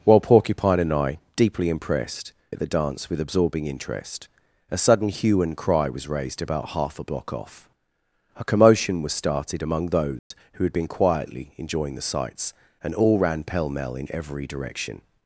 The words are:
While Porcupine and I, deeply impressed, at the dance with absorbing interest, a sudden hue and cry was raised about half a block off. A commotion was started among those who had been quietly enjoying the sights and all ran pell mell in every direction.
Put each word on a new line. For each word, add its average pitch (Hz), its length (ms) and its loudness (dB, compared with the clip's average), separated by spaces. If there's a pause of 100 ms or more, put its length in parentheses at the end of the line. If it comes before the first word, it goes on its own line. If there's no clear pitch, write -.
While 107 160 8
Porcupine 101 600 4
and 82 120 0
I, 71 280 -2 (160)
deeply 101 340 2
impressed, 78 640 -4 (160)
at - 100 -10
the - 120 -4
dance 76 380 -4
with 82 100 -4
absorbing 78 480 0
interest, - 640 -10 (420)
a 90 60 -4
sudden 107 320 4
hue 101 320 2
and 82 160 -2
cry 78 320 2
was 67 180 -10
raised 71 340 -6
about 78 280 -4
half 73 300 -4
a 73 40 -10
block - 300 -8
off. - 360 -12 (680)
A - 80 -8
commotion 107 560 6
was 76 100 -6
started 73 500 -4
among 80 260 -2
those 76 480 -2 (180)
who - 100 -2
had 90 80 0
been 82 160 -2
quietly 73 720 -2
enjoying 76 380 -4
the 69 60 -10
sights - 520 -6 (280)
and 80 140 -6
all 107 240 4
ran 80 240 0
pell 82 260 -4
mell 69 240 -6
in 67 200 -8
every 71 340 -8
direction. 60 540 -10 (240)